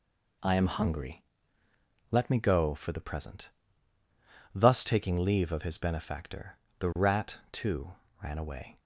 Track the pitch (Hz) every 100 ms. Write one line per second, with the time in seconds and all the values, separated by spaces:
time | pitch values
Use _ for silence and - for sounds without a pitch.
0 | _ _ _ _ 95 95 92 - - 78
1 | 65 - _ _ _ _ _ _ _ _
2 | _ 117 - 127 107 90 78 73 - 80
3 | - 78 55 - - _ _ _ _ _
4 | _ _ _ - - 98 117 127 - 110
5 | 95 87 92 101 82 78 85 - 87 82
6 | - 73 - - 101 - _ _ 90 85
7 | 98 101 110 - _ - 113 76 76 -
8 | _ _ 76 76 78 67 - -